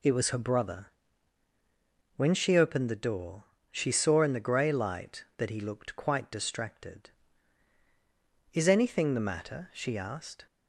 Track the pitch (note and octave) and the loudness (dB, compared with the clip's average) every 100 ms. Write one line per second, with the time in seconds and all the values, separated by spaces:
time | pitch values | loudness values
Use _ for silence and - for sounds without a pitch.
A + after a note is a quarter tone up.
0 | D3 B2+ B2+ B2 A#2 B2 G2+ F2+ G2+ _ | 2 2 0 -2 0 0 0 -8 -14 _
1 | _ _ _ _ _ _ _ _ _ _ | _ _ _ _ _ _ _ _ _ _
2 | _ - C#3 F#3 - F3 D#3+ C#3 B2 G#2+ | _ -2 0 2 4 4 4 2 -2 -2
3 | A#2+ G2 F2 G2 - _ _ - - - | -4 -4 -8 -14 -20 _ _ -6 -2 2
4 | - D#3 D3+ B2 G#2+ B2 D3+ C#3+ G#2 F2+ | 4 6 4 0 0 2 2 0 -2 -4
5 | - - - - A2 A2 G#2 G#2 - - | -10 -18 -18 -6 -4 -4 -6 -8 -12 -6
6 | - C#3 - G#2+ - - A2 _ F#2+ F2+ | -2 -2 -4 -8 -6 -6 -8 _ -18 -18
7 | - _ _ _ _ _ _ _ _ _ | -20 _ _ _ _ _ _ _ _ _
8 | _ _ _ _ _ E3+ D#3+ G3+ B3 - | _ _ _ _ _ 2 4 6 4 2
9 | D3+ A#2+ G#2 F2 - B2+ F3+ - - G#2+ | 0 0 -2 -4 -8 -14 -12 -8 -6 -4
10 | F#2+ C#3+ - - - _ | -6 -10 -14 -18 -20 _